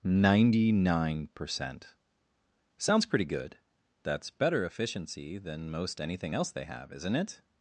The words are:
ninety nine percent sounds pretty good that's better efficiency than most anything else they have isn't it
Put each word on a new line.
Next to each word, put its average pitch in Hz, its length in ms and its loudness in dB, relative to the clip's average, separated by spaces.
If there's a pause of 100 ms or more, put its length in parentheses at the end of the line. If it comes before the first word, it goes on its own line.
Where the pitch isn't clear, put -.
ninety 107 680 6
nine 82 640 2
percent 65 600 -8 (800)
sounds 220 280 2
pretty 104 200 2
good 71 320 -6 (460)
that's 73 260 -4
better 147 340 -2
efficiency 85 760 -8
than 80 320 -8
most 82 300 -6
anything 82 360 -6
else 151 180 -4
they 67 140 -10
have - 280 -14
isn't 90 220 -4
it 180 260 -4 (200)